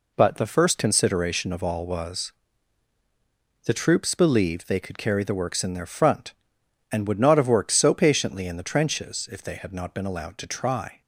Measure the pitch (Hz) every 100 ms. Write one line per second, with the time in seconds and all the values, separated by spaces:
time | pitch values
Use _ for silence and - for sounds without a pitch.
0 | _ - 104 - 117 - 180 - 110 -
1 | 104 95 87 87 92 90 90 85 87 87
2 | 85 92 - _ _ _ _ _ _ _
3 | _ _ _ _ _ _ - 113 - 175
4 | - - 170 120 87 87 - 95 - 98
5 | 117 101 101 98 87 - 95 90 85 -
6 | 151 117 - _ _ _ _ _ _ 107
7 | 101 101 135 156 127 113 - - 147 -
8 | 160 135 - 95 90 85 92 139 156 -
9 | 85 - - 98 - 80 87 92 90 98
10 | 98 87 80 - 87 - 127 127 - -